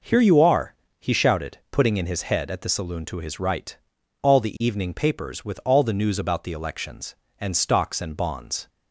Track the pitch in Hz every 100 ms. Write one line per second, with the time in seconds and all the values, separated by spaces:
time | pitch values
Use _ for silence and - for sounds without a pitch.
0 | - 233 220 151 165 104 67 _ _ _
1 | - 120 131 95 73 - _ - 117 101
2 | 87 85 - 90 73 95 92 - 90 85
3 | 82 90 80 - 92 85 - - _ _
4 | _ _ 139 139 107 - 117 104 90 -
5 | 151 151 67 65 107 95 - 139 120 101
6 | 107 95 87 85 - 80 80 - - 58
7 | - _ _ _ 101 92 - 113 82 -
8 | 82 78 87 65 58 - - _ _